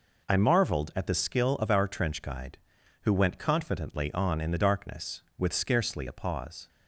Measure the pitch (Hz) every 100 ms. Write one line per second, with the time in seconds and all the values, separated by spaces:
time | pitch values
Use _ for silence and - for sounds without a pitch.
0 | _ _ - 98 110 175 156 80 76 -
1 | 90 90 - 127 123 139 104 101 85 -
2 | 82 - - 64 65 - _ _ _ _
3 | - 95 92 90 - 160 - 85 78 76
4 | 73 92 95 80 80 85 101 98 - 78
5 | - - _ - 90 - - 120 - -
6 | 64 - 92 76 65 - - _